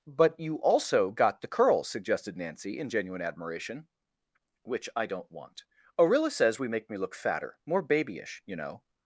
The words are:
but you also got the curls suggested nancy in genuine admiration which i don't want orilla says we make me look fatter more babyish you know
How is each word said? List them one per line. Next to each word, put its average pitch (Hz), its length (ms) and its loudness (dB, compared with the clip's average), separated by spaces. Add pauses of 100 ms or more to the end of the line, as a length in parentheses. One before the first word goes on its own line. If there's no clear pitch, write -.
but 151 320 4
you 160 180 -6
also 139 540 2
got 110 300 2
the - 60 -12
curls 196 420 4
suggested 101 460 -2
nancy 90 440 -8
in 143 100 -6
genuine 92 320 -4
admiration 85 680 -8 (760)
which 113 320 -6
i 113 100 0
don't 92 260 -8
want 76 320 -16 (360)
orilla 262 320 6
says 113 280 4
we 131 80 -2
make 113 220 -4
me 107 80 -6
look 95 160 -4
fatter 76 520 -4
more 175 160 0
babyish 147 640 -2
you 95 100 -8
know 76 280 -8 (220)